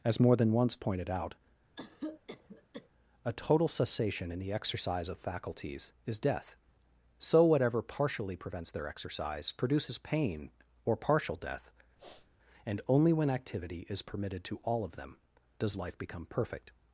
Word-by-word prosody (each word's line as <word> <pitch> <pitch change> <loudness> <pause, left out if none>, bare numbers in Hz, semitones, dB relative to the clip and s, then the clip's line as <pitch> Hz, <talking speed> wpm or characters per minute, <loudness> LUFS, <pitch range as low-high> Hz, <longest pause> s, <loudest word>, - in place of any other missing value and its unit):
As 115 -1 +4
more 125 0 +9
than 115 -3 +4
once 120 +1 +4
pointed 90 -5 -4
out, 90 -3 -4 1.9
a - - -2
total 160 +2 +3
cessation 110 - +3
in 85 - -7
the 95 +1 -6
exercise 90 -4 -1
of 95 - -8
faculties 70 -1 -8
is 115 -2 -3
death; - - -2 0.6
so 165 +1 +7
whatever 125 -8 +4
partially 125 -10 -3
prevents 85 -1 -6
their - - -6
exercise, 75 0 -4
produces 130 -1 +1
pain 100 - -3 0.3
or - - +2
partial - - +1
death; - - -9 0.9
and 100 0 -4
only 145 +6 +6
when 155 -3 +3
activity 95 -9 -5
is 100 -2 +2
permitted 100 -3 -7
to - - -6
all 115 -2 -1
of 85 - -11
them, 70 -3 -14 0.4
does 105 -2 +4
life 90 -2 -8
become - - -10
perfect. - - -5
105 Hz, 145 wpm, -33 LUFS, 90-125 Hz, 1.9 s, more